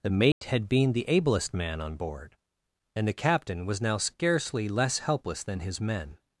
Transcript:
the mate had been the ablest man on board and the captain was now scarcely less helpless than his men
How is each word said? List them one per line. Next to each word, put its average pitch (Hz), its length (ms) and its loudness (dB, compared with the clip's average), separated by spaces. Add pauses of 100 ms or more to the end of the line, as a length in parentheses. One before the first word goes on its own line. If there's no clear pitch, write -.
the 107 60 0
mate 107 360 4
had 113 220 0
been 131 260 4
the 117 140 0
ablest 147 460 2
man 82 260 -2
on 78 160 -6
board 76 400 -8 (600)
and 107 120 0
the 107 60 0
captain 98 540 0
was 101 140 -2
now 110 160 0
scarcely 151 680 -2
less 120 300 0
helpless 127 460 -2
than 95 160 -4
his 90 200 -6
men 95 380 -4 (240)